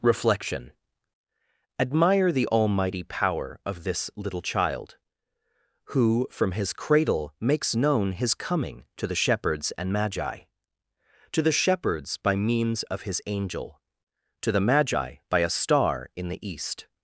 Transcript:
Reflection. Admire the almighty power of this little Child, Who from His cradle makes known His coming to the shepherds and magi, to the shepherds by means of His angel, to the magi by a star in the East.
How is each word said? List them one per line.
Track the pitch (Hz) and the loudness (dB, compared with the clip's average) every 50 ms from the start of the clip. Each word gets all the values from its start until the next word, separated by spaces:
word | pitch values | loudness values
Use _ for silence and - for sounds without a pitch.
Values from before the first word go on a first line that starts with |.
Reflection. | - 120 113 - - 113 104 95 - - - 65 62 62 _ _ _ _ _ _ _ _ _ _ _ _ _ _ _ _ _ _ _ _ _ | 4 2 2 4 2 0 0 0 -2 -6 -6 -6 -8 -12 _ _ _ _ _ _ _ _ _ _ _ _ _ _ _ _ _ _ _ _ _
Admire | - 127 127 135 160 160 180 196 196 190 180 | -4 -2 0 2 2 4 4 4 4 4 2
the | 151 135 120 | 2 2 2
almighty | - - 113 110 107 101 98 95 95 87 92 87 | 4 4 4 4 4 4 2 2 0 -2 -4 -8
power | _ - - 104 95 85 80 69 65 69 - _ | _ -4 0 0 0 0 0 -4 -6 -10 -8 _
of | 98 98 85 82 | -8 -8 -4 -4
this | 95 90 - - - _ | -4 -4 -4 -6 -8 _
little | 104 92 101 - 87 | -6 -6 -4 -4 -4
Child, | - - - 104 90 80 69 60 50 - - _ _ _ _ _ _ _ _ _ _ _ _ _ _ _ _ _ _ - | -6 -2 0 0 0 0 0 -4 -8 -14 -18 _ _ _ _ _ _ _ _ _ _ _ _ _ _ _ _ _ _ -2
Who | - 139 120 113 113 117 127 - | 2 4 4 4 4 2 0 -4
from | - - 110 98 90 | 0 0 0 0 2
His | 107 101 - - | -2 -4 -4 -6
cradle | - - - 151 156 160 123 92 78 76 73 _ _ | -8 0 2 4 4 4 2 0 0 -2 -6 _ _
makes | 110 123 147 151 - - - | 0 0 0 0 0 -2 0
known | 113 131 151 143 117 98 98 92 | 2 2 4 4 2 2 0 0
His | 87 120 117 - | -2 -2 -2 -2
coming | _ - - 180 170 117 73 60 60 - _ _ | _ -2 -2 -2 -2 -2 -4 -6 -12 -18 _ _
to | - - | -6 -4
the | 90 92 - | -2 -2 0
shepherds | - - 117 107 - 87 78 76 - - - | 2 2 0 2 2 0 0 0 -4 -6 -6
and | - 92 92 98 | -4 -2 -2 0
magi, | 104 107 107 98 87 73 65 55 - - _ _ _ _ _ _ _ _ _ _ _ _ _ _ _ _ _ - | 0 0 -2 -2 -2 -4 -4 -6 -8 -16 _ _ _ _ _ _ _ _ _ _ _ _ _ _ _ _ _ -4
to | 160 | 2
the | 147 156 | 2 2
shepherds | 147 - - 185 185 180 - 107 87 78 71 - - | 2 2 2 2 0 2 0 -2 -2 -2 -4 -10 -12
by | - - 101 98 | -2 0 0 2
means | 98 104 113 120 117 117 117 113 110 - | 2 2 2 2 2 0 0 -2 -4 -4
of | _ - 95 | _ -8 -6
His | - 101 90 - - | -6 -6 -6 -6 -4
angel, | - 104 101 101 90 - 76 64 - - _ _ _ _ _ _ _ _ _ _ _ _ _ | -4 -4 -4 -4 -4 -4 -6 -8 -10 -12 _ _ _ _ _ _ _ _ _ _ _ _ _
to | - 117 98 | -2 0 2
the | 101 | 2
magi | 98 110 135 147 147 - - 73 65 64 67 - _ | 4 4 4 4 2 2 0 -2 -2 -4 -10 -18 _
by | _ - 87 | _ 2 2
a | 85 85 | 2 2
star | - - - - 151 143 117 82 69 64 64 - _ | 0 -4 0 2 2 4 4 2 0 -2 -6 -10 _
in | 87 90 87 | -6 -4 -4
the | 87 - | -6 -6
East. | - 101 85 - - - - - - _ _ _ | -6 -8 -8 -8 -8 -10 -10 -12 -14 _ _ _